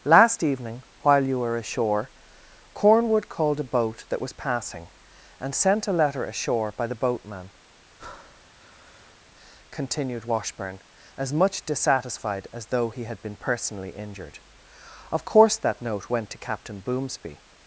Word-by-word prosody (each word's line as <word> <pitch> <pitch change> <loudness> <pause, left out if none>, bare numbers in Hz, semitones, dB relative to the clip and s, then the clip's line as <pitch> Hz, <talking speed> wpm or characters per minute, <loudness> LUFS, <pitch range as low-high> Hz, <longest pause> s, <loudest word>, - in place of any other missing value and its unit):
Last 225 +10 +9
evening, 130 -6 -2 0.2
while 140 -1 +6
you 135 -1 0
were 120 -1 -1
ashore, 110 0 -1 0.6
Cornwood 220 0 +5
called 150 -2 0
a 135 -4 -6
boat 115 -2 -1
that - - -2
was 130 -1 -6
passing, 115 - -4 0.5
and 135 +2 -6
sent 200 +7 +3
a 195 - +1
letter 150 -5 +2
ashore 110 -3 -2
by 120 +3 -3
the 125 0 -6
boatman," 105 -6 -4 2.2
continued 130 -4 -4
Washburn, 100 -4 -4 0.3
as 135 0 -4
much 190 +6 +2
dissatisfied 125 -9 0
as 120 0 -8
though 120 -2 +1
he 120 +1 -9
had 115 0 -10
been 105 -1 -9
personally 105 -6 -3
injured. 100 -2 -12 0.7
"Of - - -1
course 220 0 +7
that - - -1
note 110 -4 -6
went 115 -4 -2
to - - -10
Captain 100 -2 -8
Boomsby." 125 - -6
125 Hz, 140 wpm, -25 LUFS, 110-145 Hz, 2.2 s, Last